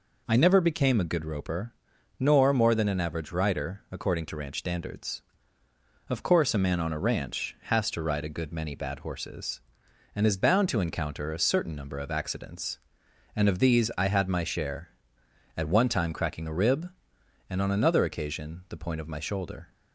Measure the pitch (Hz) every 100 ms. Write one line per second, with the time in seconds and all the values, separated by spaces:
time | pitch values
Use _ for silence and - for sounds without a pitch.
0 | _ _ - 117 170 190 165 - 135 120
1 | 82 85 78 76 - 85 120 _ _ _
2 | _ _ 135 147 135 139 117 110 104 92
3 | 85 80 78 87 101 80 73 98 _ -
4 | 101 85 82 76 69 - 90 87 78 50
5 | - - _ _ _ _ _ _ _ _
6 | - 127 - 175 143 104 92 87 82 78
7 | 101 107 65 - - - - 113 - -
8 | 78 76 78 76 76 82 78 71 67 69
9 | 80 69 - 85 - - _ _ _ _
10 | _ 104 107 98 127 190 190 117 85 -
11 | 76 73 76 80 - 185 85 73 69 69
12 | 71 78 - - - 90 - - _ _
13 | _ _ _ - 104 92 131 120 107 -
14 | 95 101 92 90 85 - 71 69 82 _
15 | _ _ _ _ _ - 78 101 123 -
16 | 82 80 82 - 80 80 107 143 175 _
17 | _ _ _ _ _ 95 98 98 143 175
18 | 85 - 76 73 76 85 - 80 - 80
19 | 78 76 - 98 82 - 85 _ _